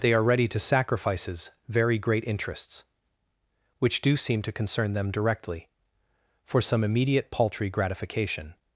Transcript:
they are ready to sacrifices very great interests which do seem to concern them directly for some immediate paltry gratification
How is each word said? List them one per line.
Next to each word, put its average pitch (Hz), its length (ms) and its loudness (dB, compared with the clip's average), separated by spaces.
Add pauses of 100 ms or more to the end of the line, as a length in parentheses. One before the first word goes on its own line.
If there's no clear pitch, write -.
they 120 120 4
are 110 100 4
ready 120 240 4
to 110 100 -4
sacrifices 104 920 0 (160)
very 113 320 2
great 110 240 0
interests - 640 -6 (920)
which - 240 0
do 143 160 2
seem 113 240 0
to 110 100 -6
concern 107 420 0
them 98 180 -2
directly 104 580 -2 (720)
for - 160 0
some 113 240 2
immediate 127 460 0
paltry 107 400 0
gratification 95 880 -4 (200)